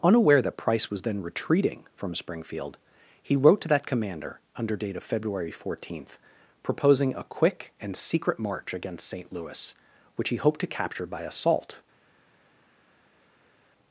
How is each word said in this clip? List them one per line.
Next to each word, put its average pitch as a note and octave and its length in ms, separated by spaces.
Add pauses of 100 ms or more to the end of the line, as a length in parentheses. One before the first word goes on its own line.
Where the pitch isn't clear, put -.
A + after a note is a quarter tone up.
Unaware F3 380
that - 160
Price - 320
was G2 140
then G2+ 180
retreating D3+ 720
from F2+ 220
Springfield, D#2+ 640 (420)
he - 140
wrote D3 260
to - 60
that D3 180
commander, F#2+ 540 (160)
under A2 200
date G2 200
of F2+ 80
February G2+ 480
fourteenth, - 680 (460)
proposing C3+ 500
a - 100
quick - 560
and G2 160
secret - 440
march G#2 340
against F2+ 340
Saint F#2 240
Louis, E2 440 (400)
which - 140
he A#2+ 80
hoped D3+ 240
to - 60
capture - 380
by F2 160
assault. - 600 (2000)